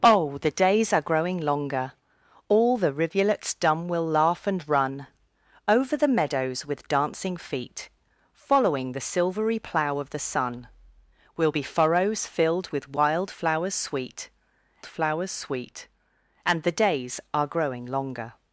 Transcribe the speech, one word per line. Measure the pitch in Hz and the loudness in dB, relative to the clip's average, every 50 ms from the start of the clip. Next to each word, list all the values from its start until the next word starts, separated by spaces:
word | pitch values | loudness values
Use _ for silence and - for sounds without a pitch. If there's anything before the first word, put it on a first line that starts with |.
| - | 8
Oh, | 233 220 196 160 143 139 143 | 8 8 6 4 0 -4 -2
the | - 156 | -2 -2
days | - - 185 185 202 220 226 - 202 | 2 2 2 4 4 4 2 4 2
are | 165 143 | 0 2
growing | - 165 156 165 180 185 | 2 0 0 2 0 -2
longer, | 175 156 147 143 147 143 139 139 131 127 135 - _ _ _ _ _ _ _ _ - _ | -2 -2 0 0 0 -2 -2 -2 -4 -4 -4 -10 _ _ _ _ _ _ _ _ -20 _
All | _ 208 220 233 240 254 | _ 4 4 6 4 2
the | 226 190 151 | 2 0 0
rivulets | 139 147 165 165 - 190 196 208 214 - - - - | 2 0 -2 0 2 0 2 2 0 -2 -4 -8 -4
dumb | _ - 160 156 165 170 | _ 2 2 2 2 -2
will | 175 175 170 165 | -4 -2 -2 -2
laugh, | 160 156 151 156 165 175 - - | 0 2 4 4 4 2 0 -2
and | 202 196 180 147 | -2 -2 -2 0
run | 147 147 139 135 131 135 139 139 - _ _ _ _ _ _ _ _ _ - _ | 0 2 2 2 0 -4 -8 -14 -18 _ _ _ _ _ _ _ _ _ -6 _
Over | - 214 247 269 254 302 | 2 4 4 4 0 0
the | 277 302 | 0 2
meadows | 285 254 196 156 143 147 135 131 131 127 - - | 2 4 2 2 0 0 -2 -2 -2 -4 -6 -6
with | 143 143 - - | -6 -6 -6 -4
dancing | _ 151 139 147 - - - - 190 180 | _ 0 2 2 0 -4 -6 -6 -6 -6
feet; | 170 - - - 127 120 - _ - - - _ _ _ _ _ _ _ _ _ | -6 -8 -8 -6 -6 -6 -8 _ -16 -16 -16 _ _ _ _ _ _ _ _ _
Following | _ _ - 277 277 247 190 147 135 131 131 123 | _ _ 2 2 4 4 4 2 0 -2 -4 -6
the | 135 - | -8 -8
silvery | - - 185 175 185 180 208 220 220 226 220 | -2 0 0 0 0 0 -2 -2 -2 -2 -4
plough | - - - 160 151 143 143 143 | -6 -2 -2 0 0 0 -2 -4
of | 143 - | -6 -6
the | - 147 - | -8 -8 -8
sun, | - - 147 127 123 120 123 123 - - - - - _ _ _ _ _ _ _ _ _ | -4 -2 -2 -2 -2 -4 -8 -14 -18 -20 -20 -20 -20 _ _ _ _ _ _ _ _ _
Will | - 165 156 | 0 0 0
be | 143 151 | 0 -2
furrows | 135 - - - 160 160 165 175 185 208 220 208 - | -6 -2 2 2 4 4 4 2 2 0 -2 -4 -6
filled | - - - 165 160 165 185 180 - | -6 0 0 2 2 2 -2 -4 -4
with | - 139 - - 135 | -6 -6 -6 -6 0
wild | 143 147 147 156 170 190 - | 0 2 2 2 0 -2 -6
flowers | - - - 165 160 160 175 196 - | -8 -4 -2 -2 0 0 -2 -4 -6
sweet | - - - - 135 127 123 - - - - _ _ _ _ _ _ _ _ _ _ - | -6 -8 -6 -6 -6 -6 -6 -12 -16 -16 -16 _ _ _ _ _ _ _ _ _ _ -20
flowers | - - - 160 156 156 165 185 190 | -16 -6 -4 -2 -2 -2 -4 -6 -8
sweet: | - - - - 139 127 123 - _ - - _ _ _ _ _ _ _ _ _ _ _ _ | -8 -12 -8 -6 -6 -6 -6 -10 _ -20 -20 _ _ _ _ _ _ _ _ _ _ _ _
And | 165 175 165 | -2 -2 0
the | 151 175 165 - | 0 -2 2 2
days | 220 202 165 135 123 123 - - _ _ - | 2 2 2 0 -4 -8 -12 -14 _ _ -2
are | 151 147 | -2 -2
growing | 143 - 165 156 139 127 123 120 | 0 0 -2 -2 -2 -4 -6 -8
longer. | 123 131 135 135 135 127 120 113 117 - _ _ _ | -4 -4 -4 -4 -4 -8 -8 -10 -12 -14 _ _ _